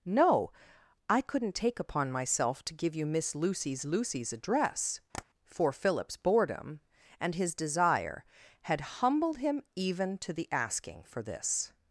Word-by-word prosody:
No; 285 - +5 0.6
I 250 - +5
couldn't 260 -7 -2
take 235 +4 0
upon 145 -6 -1
myself 130 0 +1
to 160 - -3
give 160 +1 -2
you 155 -1 -2
Miss 160 0 0
Lucy's 150 -5 -1
Lucy's 145 - -1
address.' 115 -2 +1 0.4
For - - 0
Philip's - - 0
boredom 180 -6 +2 0.4
and 170 +1 -1
his 175 -3 0
desire 165 +3 +2 0.4
had - - -3
humbled 300 +4 +3
him 285 +1 -1
even 190 +1 -1
to 180 - -5
the 165 0 -5
asking - - -2
for - - -8
this. - - -1
175 Hz, 140 wpm, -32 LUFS, 150-225 Hz, 0.6 s, No